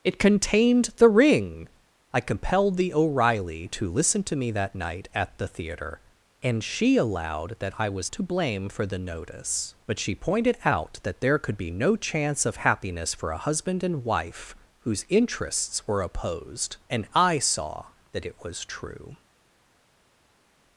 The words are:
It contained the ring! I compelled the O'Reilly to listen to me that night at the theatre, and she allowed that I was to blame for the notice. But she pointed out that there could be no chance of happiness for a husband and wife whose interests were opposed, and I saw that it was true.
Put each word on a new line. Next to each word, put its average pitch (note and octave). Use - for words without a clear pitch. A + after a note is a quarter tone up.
It F3+
contained A3
the A#3
ring! D3+
I B2+
compelled F#3+
the F3+
O'Reilly A#2
to F#2+
listen D#3+
to -
me B2+
that G2+
night F2
at -
the F#2+
theatre, D#2+
and A#2
she C4
allowed E2
that G2
I A2
was G2
to -
blame C3
for -
the F#2+
notice. -
But -
she G2
pointed A3+
out -
that -
there C#3
could A2+
be F2
no B2+
chance D3
of A2+
happiness F2+
for E2
a D#2
husband F3
and D#3
wife F2
whose -
interests -
were G2+
opposed, -
and A#2
I E3+
saw -
that F#2
it F2+
was E2+
true. -